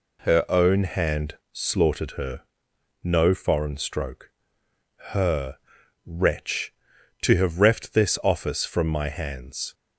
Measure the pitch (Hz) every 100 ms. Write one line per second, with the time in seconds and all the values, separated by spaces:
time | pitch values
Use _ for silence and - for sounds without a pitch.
0 | _ _ - 82 - 90 90 98 92 -
1 | 80 76 76 - _ - - 98 80 73
2 | 73 - 67 64 _ _ _ _ _ _
3 | 87 85 85 92 - 76 76 71 - -
4 | 67 - - _ _ _ _ _ _ _
5 | - 101 92 76 67 - _ _ _ _
6 | - 85 90 73 - - - _ _ _
7 | _ _ - 95 92 82 104 113 - 110
8 | 104 - 98 87 80 - - - 80 78
9 | 73 - 76 65 62 - - _ _